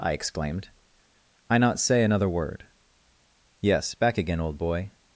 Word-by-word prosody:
I -, -, 0 dB
exclaimed. 80 Hz, +5 st, -5 dB, 0.8 s
I 120 Hz, -, +5 dB
not 120 Hz, 0 st, +4 dB
say 125 Hz, -3 st, +5 dB
another 105 Hz, -2 st, +3 dB
word." 85 Hz, -5 st, -4 dB, 1.0 s
Yes, -, -, +1 dB
back 120 Hz, -1 st, +2 dB
again, 85 Hz, -4 st, -1 dB
old 80 Hz, -2 st, -5 dB
boy 85 Hz, +5 st, -3 dB
95 Hz, 140 wpm, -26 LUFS, 80-115 Hz, 1.0 s, I